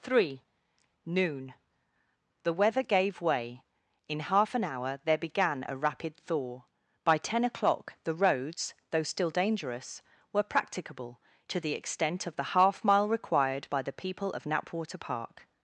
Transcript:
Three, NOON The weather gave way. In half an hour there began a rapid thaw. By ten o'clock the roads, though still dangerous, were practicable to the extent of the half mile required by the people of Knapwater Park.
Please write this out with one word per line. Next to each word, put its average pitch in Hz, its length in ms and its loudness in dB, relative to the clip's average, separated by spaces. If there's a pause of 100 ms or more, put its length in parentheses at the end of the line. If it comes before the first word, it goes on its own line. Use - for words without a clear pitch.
Three, 180 400 2 (640)
NOON 160 480 -2 (880)
The 170 120 0
weather 214 280 2
gave 196 400 2
way. 127 420 0 (440)
In 151 240 -4
half 202 240 4
an 233 80 2
hour 135 420 -4
there 160 120 4
began 156 500 0
a 135 100 -6
rapid 151 400 -2
thaw. 127 460 -4 (400)
By 160 160 6
ten 233 240 0
o'clock - 500 0 (100)
the 160 120 -2
roads, 160 580 0 (160)
though 160 140 0
still 170 260 -2
dangerous, 180 720 -4 (320)
were 202 80 2
practicable 127 760 -6 (300)
to 180 100 -4
the 151 140 -2
extent - 520 -4
of 165 120 -6
the - 180 -4
half 185 260 4
mile 202 280 4
required 143 600 0
by 139 120 0
the 135 100 -4
people 185 400 -6
of - 140 -8
Knapwater 160 520 -4
Park. - 520 -8 (140)